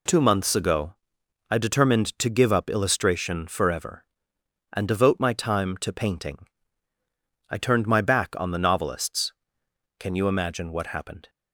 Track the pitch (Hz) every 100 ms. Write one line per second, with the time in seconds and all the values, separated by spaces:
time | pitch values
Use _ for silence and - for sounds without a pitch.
0 | - 175 127 98 - 110 87 78 76 _
1 | _ _ _ _ _ 113 110 139 135 113
2 | 107 - 117 110 123 95 - 107 98 -
3 | 101 87 - 85 82 - 92 85 - -
4 | _ _ _ _ _ _ _ - 104 104
5 | 131 - 127 117 117 104 92 90 - -
6 | 107 87 76 71 - _ _ _ _ _
7 | _ _ _ _ _ 95 - 120 107 110
8 | 104 127 92 - 90 87 90 90 76 64
9 | - - - _ _ _ _ _ _ _
10 | 98 92 98 98 87 82 85 82 82 80
11 | - 80 - _ _